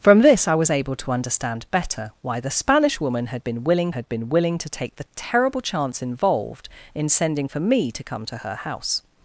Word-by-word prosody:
From 205 +1 +9
this 280 -6 +8
I 160 - +4
was 160 0 +3
able 135 -2 0
to 130 - -6
understand 125 -2 -2
better 110 - -2
why 125 -2 -3
the 135 - -6
Spanish 290 - +3
Woman 120 -5 -2
had 125 -1 -9
been 120 -1 -5
willing 175 +2 +2
had 120 -8 -8
been 115 -1 -5
willing 170 +1 +2
to 165 - -7
take 125 -5 -7
the 145 - -11
terrible 260 +2 +1
chance 135 - -3
involved 130 +9 -2 0.3
in 150 0 -2
sending 150 -2 +2
for 145 - -7
me 220 - +2
to - - -9
come 110 0 -9
to - - -8
her - - -8
house. - - -3
145 Hz, 215 wpm, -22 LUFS, 125-175 Hz, 0.3 s, From